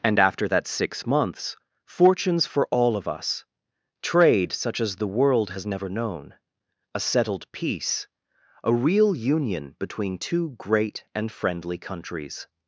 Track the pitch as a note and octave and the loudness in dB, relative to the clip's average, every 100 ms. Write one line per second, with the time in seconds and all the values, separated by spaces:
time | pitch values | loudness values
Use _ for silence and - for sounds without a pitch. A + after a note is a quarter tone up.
0 | A2+ G2+ F#2+ - G2 F2+ - - F#2+ - | 4 6 4 2 0 0 0 -4 -4 -4
1 | A2+ D3 G#2+ - - - _ _ _ - | -2 0 0 -4 -14 -14 _ _ _ 6
2 | F3+ F#3 F#3 E3+ - - - B2 A#2+ G#2+ | 6 6 0 0 0 0 0 2 2 0
3 | F2+ D2+ - - _ _ _ _ _ _ | -4 -6 -6 -8 _ _ _ _ _ _
4 | - E3+ E3 A2 F2 - A#2+ - A2 F2+ | 0 6 6 6 0 -2 -6 -2 -4 -2
5 | G#2 G#2 C#3 B2 G#2 F#2+ F#2+ G2 F#2+ G2+ | -2 2 4 4 0 -4 -6 -4 -4 -4
6 | A#2 E2 D#2 - _ _ _ _ _ G#2 | -4 -6 -10 -20 _ _ _ _ _ -6
7 | - B2+ A2+ G2 - - D#3+ F#2 - - | 0 0 0 -4 -8 -8 -6 -4 -4 -6
8 | - _ _ _ _ _ - A#2+ C#3 G3+ | -8 _ _ _ _ _ -2 2 2 4
9 | G#3+ D#3 A#2 D#3+ B2+ E2+ C#2+ C#2+ G2 - | 4 2 0 0 0 -2 -6 _ -8 -4
10 | G2 F#2 - E3+ E3 A#2 G2 G#2+ G#2+ - | -4 -4 -2 -2 -2 -8 0 0 0 -8
11 | _ - A2+ - F#2 F2 F2 F2 - F2+ | _ -6 -6 -4 -4 -2 -6 -8 -8 -10
12 | - E2+ D2 - - _ | -8 -10 -10 -14 -16 _